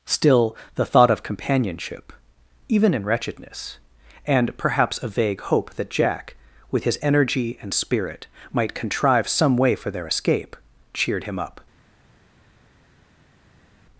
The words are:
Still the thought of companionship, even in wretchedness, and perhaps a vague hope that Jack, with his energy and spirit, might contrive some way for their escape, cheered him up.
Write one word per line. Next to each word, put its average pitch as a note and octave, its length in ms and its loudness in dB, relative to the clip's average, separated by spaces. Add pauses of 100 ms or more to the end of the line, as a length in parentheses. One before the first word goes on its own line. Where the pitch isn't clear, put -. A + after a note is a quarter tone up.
Still B2 500 4 (200)
the A#2+ 100 0
thought B2 260 6
of G#2 120 0
companionship, G#2+ 880 -4 (540)
even G#3 260 4
in G#2 120 -2
wretchedness, - 760 -6 (460)
and B2 320 2
perhaps - 440 0
a B2+ 60 -6
vague G#2+ 340 -2
hope - 340 -2
that G#2 140 -6
Jack, - 460 -2 (340)
with A#2+ 140 -2
his A#2 180 -2
energy C#3 600 0
and G2+ 100 -8
spirit, F#2 540 -4 (260)
might A#2 220 -2
contrive A#2+ 540 0
some C3+ 280 2
way B2+ 180 4
for - 160 -4
their F2+ 180 -8
escape, - 500 -2 (360)
cheered G2 320 -4
him G2 140 -6
up. D#2 220 -10 (2500)